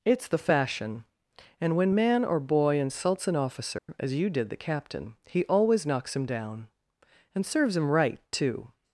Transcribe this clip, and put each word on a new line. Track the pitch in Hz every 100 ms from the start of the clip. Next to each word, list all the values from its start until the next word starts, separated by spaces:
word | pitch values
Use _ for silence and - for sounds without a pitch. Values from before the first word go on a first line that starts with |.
"It's | - 254 -
the | 160
fashion; | - 147 131 - 110 113 - _ _ - - _
and | 170 165
when | 190
man | 196 226 240
or | 247 165
boy | 135 151 147 147
insults | 135 - 180 190 -
an | 160
officer | 131 - - - - -
as | 131
you | 135 196
did | 147 107
the | 107
captain, | - 151 - - 107 - -
he | 180
always | - 190 220 226
knocks | 147 131 - 139
him |
down; | 127 117 110 110 110 _ _ _ _ _ _
and | 190
serves | 190 311 277 175
him | 147
right | 156 147 - _
too." | - 143 104 - _ _